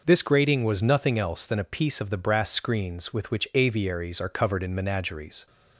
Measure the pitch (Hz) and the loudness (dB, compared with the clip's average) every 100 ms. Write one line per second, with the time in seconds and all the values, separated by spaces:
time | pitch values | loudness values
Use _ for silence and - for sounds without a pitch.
0 | - 175 - 143 143 139 113 95 113 143 | 4 4 4 2 4 2 2 2 4 4
1 | 143 113 92 82 - 107 95 - 151 - | 2 0 0 -2 -2 -2 -4 -2 0 0
2 | 101 98 107 107 104 - - 110 92 87 | -2 -2 0 0 2 0 0 -2 -2 -6
3 | - 113 - 107 - 127 127 110 95 87 | -4 -6 -4 -4 0 2 2 0 -2 -4
4 | 87 87 92 - 107 95 92 92 98 98 | -4 -4 -4 -2 0 0 -2 -2 -2 -2
5 | 90 78 78 - - _ _ | -4 -8 -8 -10 -10 _ _